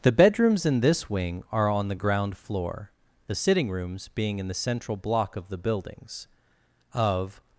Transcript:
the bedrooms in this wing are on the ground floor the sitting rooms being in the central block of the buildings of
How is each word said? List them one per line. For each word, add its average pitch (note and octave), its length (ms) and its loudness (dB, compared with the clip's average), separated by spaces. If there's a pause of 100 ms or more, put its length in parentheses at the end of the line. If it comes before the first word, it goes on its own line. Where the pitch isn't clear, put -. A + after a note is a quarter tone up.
the C3 80 6
bedrooms G#3 540 6
in C#3 140 4
this C3 320 2
wing F2+ 400 -2
are G#2+ 180 2
on G2+ 180 0
the G2+ 80 -4
ground G2+ 440 -2
floor F#2 520 -6 (380)
the G2+ 80 -4
sitting F#3 340 2
rooms F#2 380 -6
being G#2 320 -4
in F#2+ 80 -6
the F#2 60 -6
central A#2+ 420 -4
block G#2 400 -2
of F#2+ 140 -10
the F#2 80 -6
buildings - 680 -6 (680)
of G2 480 -2 (160)